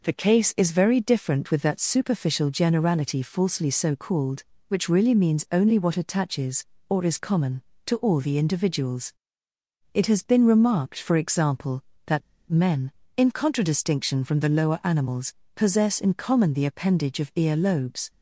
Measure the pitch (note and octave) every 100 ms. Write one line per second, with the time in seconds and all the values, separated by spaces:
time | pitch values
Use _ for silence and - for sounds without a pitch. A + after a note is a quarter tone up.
0 | - - G3 A3+ G#3 - F3+ E3 G3+ B3
1 | G#3+ A#3+ - C#3 - D3+ D#3 D3 - B3+
2 | C4 A#3+ E3 - D3 C#3 E3+ E3 E3+ F3+
3 | C#3 C3+ B2+ - F#3 - D#3 - D#3+ C#3+
4 | - F3 C3+ C3+ - - _ F#3+ - F3
5 | A#3 A3+ F3 D3+ - F3 G#3 A3 E3+ F3
6 | D#3+ G3 F#3 - C3 C3 - - _ F#3+
7 | F3 D#3 - F#3+ C3+ C3 _ _ - A#3
8 | A#3+ D3+ C3+ C#3+ D3+ F3+ F#3+ D#3+ C3 B2
9 | - _ _ _ _ _ _ _ _ G3+
10 | G#3 G#3 - B3 A#3 A3 A#3+ G3 C3 -
11 | - E3 D#3 - D3+ C3+ C#3 C3 - _
12 | - D3+ _ _ _ E3 F3+ C#3+ C3 _
13 | - - B3+ - D4+ C4+ D#3+ D3 - C#3+
14 | - C3+ C3 D3+ D3+ D3+ D#3 D#3+ F3+ D#3+
15 | B2+ B2+ B2+ - _ - G#3+ G3 G#3+ -
16 | G3 F3+ - C4 F3+ C#3 C#3+ - F#3+ F3+
17 | C#3+ - D3 - D#3+ D3+ F#3+ D3+ B2+ -
18 | - _